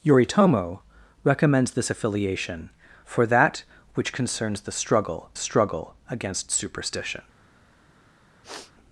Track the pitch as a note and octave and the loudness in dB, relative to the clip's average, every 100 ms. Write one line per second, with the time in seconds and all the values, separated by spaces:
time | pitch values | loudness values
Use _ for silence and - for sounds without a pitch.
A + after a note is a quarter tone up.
0 | D#3 C3+ A#2 - G3 A#2 F2 F2+ _ - | 6 6 6 4 4 4 -2 -10 _ -20
1 | _ _ D3 C#3 D#3 C3 B2 - - - | _ _ 0 2 4 4 0 -2 -4 -4
2 | A2 G#2 G2 F#2+ - E2 E2 _ _ - | -2 -2 -2 -4 -8 -10 -14 _ _ -20
3 | - - A2+ A#2+ D3+ - - - _ - | -8 -2 2 4 4 0 -18 -20 _ -6
4 | - - B2 - A2 G#2 - - - A#2 | -6 -4 -4 -4 -4 -4 -8 -10 0 0
5 | F#2+ D#2+ - - - B2+ G2 E2 - - | 0 -10 -12 -12 -2 0 0 -2 -10 -18
6 | - A2+ G2+ F2+ - - G2+ - - F#2 | -12 -8 -8 -8 -6 -6 -6 -8 -8 -8
7 | - - - _ _ _ _ _ _ _ | -8 -12 -14 _ _ _ _ _ _ _
8 | _ _ _ _ - - - _ _ | _ _ _ _ -20 -20 -20 _ _